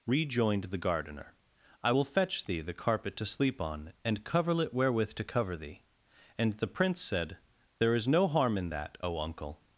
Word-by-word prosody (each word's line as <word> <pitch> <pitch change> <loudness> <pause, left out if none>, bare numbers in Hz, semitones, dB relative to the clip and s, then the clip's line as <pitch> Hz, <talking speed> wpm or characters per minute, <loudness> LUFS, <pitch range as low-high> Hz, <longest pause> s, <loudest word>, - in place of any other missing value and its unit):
Rejoined 120 -7 +2
the 95 +1 -5
Gardener, 75 -3 -3 0.5
"I 120 - +5
will 135 +3 +4
fetch 185 +6 +1
thee 90 -5 -3
the 85 +3 -7
carpet 105 0 -1
to 110 - -3
sleep 130 +6 +2
on 80 0 -6
and 105 -2 0
coverlet 170 -3 +1
wherewith 125 -4 +2
to 110 - -4
cover 95 -8 -1
thee;" 75 -2 -13 0.5
and 110 -1 +2
the 105 - -3
Prince 185 -1 +1
said, 90 - 0 0.4
"There 115 +1 +4
is 120 0 0
no 170 +8 +5
harm 130 -9 +3
in 90 -3 -3
that, 75 -2 -7
O 85 -3 -3
uncle." 75 -1 -7
110 Hz, 185 wpm, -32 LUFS, 85-135 Hz, 0.5 s, I